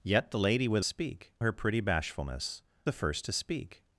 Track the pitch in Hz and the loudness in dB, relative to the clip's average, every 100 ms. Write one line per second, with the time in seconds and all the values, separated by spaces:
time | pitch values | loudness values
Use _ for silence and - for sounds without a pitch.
0 | 92 104 - 110 98 123 127 107 95 - | 4 2 2 2 4 4 4 2 0 -4
1 | 165 90 - _ 113 104 107 113 98 82 | -8 -8 -20 _ -2 2 0 2 2 0
2 | - - 69 65 - - _ _ - - | 0 -6 -4 -4 -8 -10 _ _ -4 0
3 | 76 73 - - - 165 - - _ | -2 -2 -4 -6 -4 -6 -8 -16 _